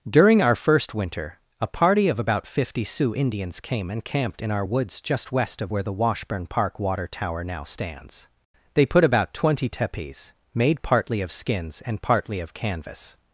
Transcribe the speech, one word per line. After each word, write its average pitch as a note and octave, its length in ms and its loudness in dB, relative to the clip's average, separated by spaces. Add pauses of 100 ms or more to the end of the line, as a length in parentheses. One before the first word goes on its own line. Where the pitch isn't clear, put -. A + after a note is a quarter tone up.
During G3 320 8
our A#2+ 140 6
first - 400 2
winter, F2 420 -4 (220)
a A2+ 80 -2
party G3 400 4
of A#2+ 120 0
about G#2 280 0
fifty - 360 -2
Sioux A#2 300 0
Indians G#2 460 -2
came G2 320 -6
and A2+ 120 -6
camped C3 380 -4
in A2 100 -4
our G2+ 140 0
woods G#2 400 -2
just - 300 -4
west B2+ 280 -2
of G2+ 140 -4
where G2+ 120 -2
the G2+ 100 -4
Washburn G2+ 540 -2
Park G#2 340 -2
water F#2+ 260 -2
tower F2 380 -6
now F2 180 -6
stands. - 640 -10 (460)
They D3 120 6
put E3+ 200 6
about A#2 280 2
twenty D3+ 360 0
tepees, - 640 -6 (200)
made B2+ 300 2
partly A2+ 380 2
of F2+ 100 -4
skins F2 540 -4
and A2 180 -4
partly G#2 380 0
of D#2+ 120 -10
canvas. - 640 -6 (180)